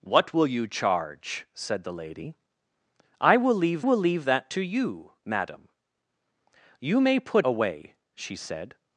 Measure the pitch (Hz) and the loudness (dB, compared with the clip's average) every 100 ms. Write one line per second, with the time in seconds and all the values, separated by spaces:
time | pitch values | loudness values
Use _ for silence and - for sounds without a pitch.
0 | 92 135 165 165 151 120 113 - 101 90 | 4 2 4 2 2 0 -4 0 2 2
1 | 78 73 - - - - - 101 90 87 | -2 -12 -14 -14 -14 -16 -6 -4 -4 -8
2 | 80 80 123 - _ _ _ _ _ _ | -10 -10 -12 -14 _ _ _ _ _ _
3 | _ _ 147 226 254 214 170 170 254 240 | _ _ 4 4 4 2 0 0 0 2
4 | 175 175 135 131 - 185 180 233 226 87 | 2 0 0 0 -2 -6 -4 -4 -4 -6
5 | 95 _ - 107 85 73 _ _ _ _ | -16 _ -4 -4 -4 -10 _ _ _ _
6 | _ _ _ _ _ _ _ _ 139 233 | _ _ _ _ _ _ _ _ 0 2
7 | 262 262 - 220 127 113 107 76 80 _ | 4 2 2 2 2 2 -2 -2 -16 _
8 | _ - - 95 - 80 87 - _ | _ -16 -12 -12 -8 -10 -10 -16 _